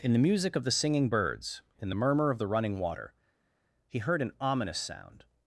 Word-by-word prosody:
In 120 -2 +3
the 125 +8 +6
music 190 -3 +2
of 155 - 0
the 130 - -1
singing 140 +1 +3
birds, 110 -2 -1 0.2
in 95 - -5
the 95 - -3
murmur 140 +7 +3
of 130 - 0
the 105 - -2
running 105 -1 0
water, 85 -3 -5 0.7
he 125 - -5
heard 170 +8 0
an - - -2
ominous 130 - 0
sound. - - -8
125 Hz, 210 wpm, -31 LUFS, 105-145 Hz, 0.7 s, the